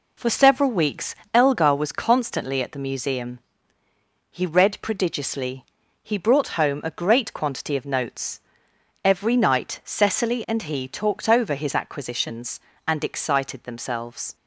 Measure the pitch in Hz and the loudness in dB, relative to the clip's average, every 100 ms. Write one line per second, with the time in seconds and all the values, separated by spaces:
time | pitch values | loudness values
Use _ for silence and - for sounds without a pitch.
0 | _ _ 240 - 269 262 277 214 151 - | _ _ -2 6 6 6 0 2 0 -2
1 | - - - 233 262 226 156 143 151 - | -12 -12 0 4 4 6 4 4 -2 -4
2 | - 254 226 - 127 135 123 143 135 135 | 2 2 2 -6 -4 -4 -4 -6 -4 -4
3 | 139 131 123 123 _ _ _ _ _ _ | -2 -4 -6 -10 _ _ _ _ _ _
4 | _ _ _ - 180 165 196 - - 202 | _ _ _ -4 2 4 4 2 -6 -2
5 | 175 - 139 139 127 131 _ _ _ _ | -2 -2 -6 -4 -6 -8 _ _ _ _
6 | - 202 208 277 - - 147 143 156 - | -6 -2 4 2 2 2 2 2 -6 -4
7 | 175 226 - - 147 131 - 139 135 135 | 2 2 2 -4 -4 -4 -4 -4 -2 -2
8 | 120 - - - _ _ _ _ _ _ | -2 -8 -12 -12 _ _ _ _ _ _
9 | 196 190 214 247 170 127 - - - - | 2 2 2 2 4 2 -2 -14 -12 2
10 | 202 - 226 247 - 220 165 143 131 - | 2 2 -2 -2 -2 -4 -2 -6 -6 -2
11 | 208 208 - 233 196 135 143 139 - - | -2 -2 2 2 2 -2 -2 -2 -4 -10
12 | 131 123 - 117 123 - _ _ - 156 | -8 -6 -6 -8 -10 -14 _ _ -4 -2
13 | 151 - - 139 135 127 - 117 - 120 | -4 -4 0 0 0 -10 -10 -10 -6 -6
14 | 117 - - - | -6 -10 -14 -14